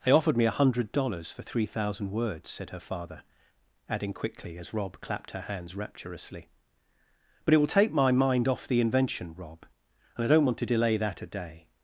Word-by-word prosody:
"They 130 - +4
offered 155 -2 +6
me 115 0 +4
a 115 - +4
hundred 125 -6 +2
dollars 110 - -2
for - - -11
three 115 -3 -1
thousand 105 -2 -3
words," 110 -6 -3
said - - -6
her - - -8
father, 85 -3 -8 0.6
adding 100 -1 -3
quickly, 85 -7 -7
as 85 - -11
Rob 100 -4 -4
clapped - - -6
her - - -6
hands 90 -3 -7
rapturously: 105 +1 -9 0.9
"But 155 - +6
it - - +9
will 150 - +5
take 200 +7 +4
my 135 -4 +4
mind 130 -1 +4
off 130 - -1
the 120 -2 +2
invention, 120 -8 +1
Rob, 85 -2 -14 0.5
and 115 - -1
I - - 0
don't 155 0 +7
want 125 -4 +2
to - - -1
delay 115 -2 +3
that 105 -2 -3
a - - -7
day. 80 -4 -9
110 Hz, 205 wpm, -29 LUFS, 95-130 Hz, 0.9 s, it